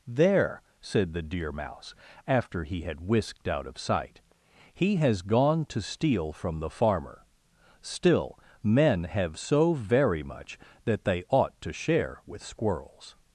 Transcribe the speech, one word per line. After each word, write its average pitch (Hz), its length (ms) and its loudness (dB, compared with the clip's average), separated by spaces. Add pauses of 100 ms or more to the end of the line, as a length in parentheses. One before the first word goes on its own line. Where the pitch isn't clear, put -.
"There!" 143 560 2 (160)
said 92 340 0
the 85 80 -2
Deer 80 300 -4
Mouse 71 440 -10 (320)
after 113 380 0
he 82 200 -6
had 78 180 -8
whisked 101 480 -2
out 71 180 -4
of 65 100 -14
sight. - 440 -4 (520)
"He 202 220 0
has 120 260 2
gone 135 440 2
to - 160 -6
steal 95 500 -2
from 80 280 -6
the 80 100 -4
farmer. 85 560 0 (560)
Still, - 580 0 (240)
men 110 420 4
have 85 340 -2
so 160 340 2
very 117 500 2
much 69 360 -14 (260)
that 110 200 0
they 90 240 0
ought 117 320 2
to 82 100 -8
share 90 560 -2
with - 160 -12
Squirrels." - 720 -6 (180)